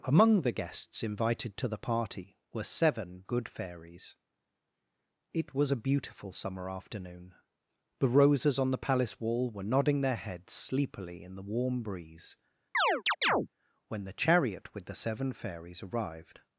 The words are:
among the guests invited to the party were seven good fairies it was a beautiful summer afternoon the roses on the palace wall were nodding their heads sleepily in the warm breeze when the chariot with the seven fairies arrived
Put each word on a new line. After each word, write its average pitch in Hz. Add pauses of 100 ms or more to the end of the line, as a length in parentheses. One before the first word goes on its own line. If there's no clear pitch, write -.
among 202
the 127
guests -
invited 113
to 127
the 104
party 110 (160)
were 110
seven 95
good 120
fairies 87 (1160)
it 160
was 135
a 123
beautiful 135
summer 92
afternoon 92 (640)
the 135
roses 139
on 131
the 131
palace 127
wall 117
were 101
nodding 135
their 131
heads 92
sleepily 95
in 92
the 95
warm 123
breeze 85 (1500)
when 101
the 95
chariot 143
with 95
the 98
seven 120
fairies 87
arrived 90 (180)